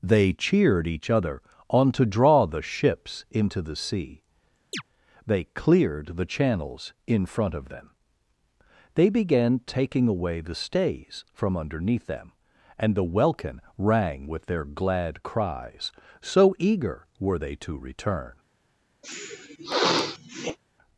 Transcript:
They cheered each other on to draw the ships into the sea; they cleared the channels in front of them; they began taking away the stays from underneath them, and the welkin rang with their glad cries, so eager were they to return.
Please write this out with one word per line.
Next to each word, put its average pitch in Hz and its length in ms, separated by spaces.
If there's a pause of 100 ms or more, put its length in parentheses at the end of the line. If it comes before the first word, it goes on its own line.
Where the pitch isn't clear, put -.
They 98 300
cheered 113 540
each 80 220
other 87 320 (280)
on 131 240
to 131 120
draw 123 420
the 78 140
ships - 680
into 104 320
the 78 140
sea; 78 480 (1040)
they 98 180
cleared 87 720
the 90 100
channels 90 680 (120)
in 104 200
front 95 280
of 69 140
them; - 220 (1040)
they 180 160
began 131 500
taking 127 480
away 87 320
the 82 140
stays - 800
from 190 240
underneath 80 520
them, - 260 (460)
and 107 160
the 95 100
welkin 87 560 (160)
rang 95 500
with 80 200
their 85 180
glad 87 580
cries, 76 720 (280)
so 190 380
eager 170 480 (120)
were 95 200
they 73 180
to - 220
return. 65 560 (2750)